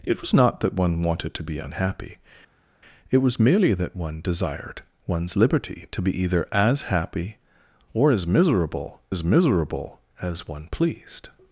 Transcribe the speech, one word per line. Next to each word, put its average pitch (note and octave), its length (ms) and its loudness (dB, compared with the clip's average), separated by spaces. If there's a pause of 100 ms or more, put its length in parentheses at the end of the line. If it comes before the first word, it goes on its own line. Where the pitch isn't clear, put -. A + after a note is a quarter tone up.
It - 160 -2
was - 140 -2
not C3 280 4
that - 120 0
one F2 300 0
wanted E2+ 320 -2
to - 80 -8
be D#2 160 -6
unhappy. - 580 -6 (920)
It C3 60 4
was C3 240 2
merely D3+ 320 4
that F2+ 240 -2
one D#2+ 240 -6
desired E2+ 640 -4 (220)
one's F2 300 -2
liberty C3 560 2
to - 100 -4
be F#2 160 0
either F2+ 360 0
as G#2+ 300 2
happy F2 560 -4 (560)
or C3+ 180 4
as F#2 120 0
miserable F2+ 840 0
as F2 120 -4
miserable E2+ 800 2 (200)
as F2 280 -6
one D2+ 200 -10
pleased. - 640 -6 (220)